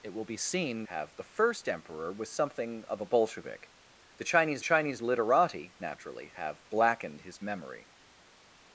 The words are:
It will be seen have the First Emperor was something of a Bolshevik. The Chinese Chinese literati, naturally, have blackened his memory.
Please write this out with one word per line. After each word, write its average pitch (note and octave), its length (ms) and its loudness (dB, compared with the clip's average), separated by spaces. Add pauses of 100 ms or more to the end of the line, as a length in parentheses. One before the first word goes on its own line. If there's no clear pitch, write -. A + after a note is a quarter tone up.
It A2 60 -10
will G#2 160 -6
be A2 120 -6
seen B2+ 500 -2
have D#2 300 -8
the - 60 -10
First - 440 0
Emperor E2 440 -6
was G#2+ 200 -8
something A#2 540 -2
of G#2 160 -6
a G2+ 40 -4
Bolshevik. A2 680 0 (460)
The - 60 -10
Chinese D#3 400 2
Chinese D3+ 420 2
literati, A#2 800 4
naturally, D2 560 -10
have D#2 340 -6
blackened G#2+ 520 2
his F2+ 200 -16
memory. D2+ 480 -8 (840)